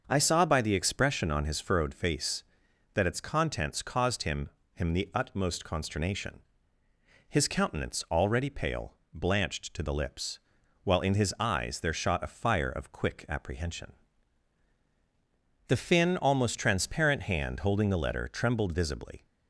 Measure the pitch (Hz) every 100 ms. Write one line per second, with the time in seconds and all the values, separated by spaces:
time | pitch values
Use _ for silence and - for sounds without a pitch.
0 | - 139 - 165 175 139 107 95 - -
1 | 135 - 87 73 73 73 - 92 73 -
2 | 90 76 - - _ _ _ _ _ -
3 | 90 - - 156 160 - 76 - - 127
4 | 123 120 82 71 71 _ _ - 85 85
5 | 98 113 - 98 90 - - 80 76 76
6 | 87 98 - - _ _ _ _ _ _
7 | _ - _ 151 143 - 196 78 62 -
8 | - 82 101 120 139 - 73 60 53 _
9 | _ 78 87 101 80 - - - 76 73
10 | 65 - - - _ _ _ _ - 92
11 | 95 98 98 - 113 80 58 - 82 80
12 | 98 87 78 - 117 98 65 - - -
13 | - - - 71 - 64 85 - - _
14 | _ _ _ _ _ _ _ _ _ _
15 | _ _ _ _ _ _ - 131 - 175
16 | 170 185 139 139 117 - - 95 - -
17 | 156 139 - 85 65 64 101 101 104 92
18 | 65 60 60 - 120 117 101 80 80 62
19 | - - _ _